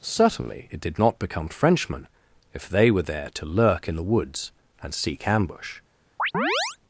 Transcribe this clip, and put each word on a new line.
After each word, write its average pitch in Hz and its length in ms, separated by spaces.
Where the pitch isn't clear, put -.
Certainly, - 680
it - 80
did 78 220
not 113 220
become 82 280
Frenchmen, 80 600
if - 160
they 110 220
were 92 160
there 73 280
to - 120
lurk 92 400
in 82 80
the 82 80
woods 92 480
and 73 100
seek - 360
ambush. 101 500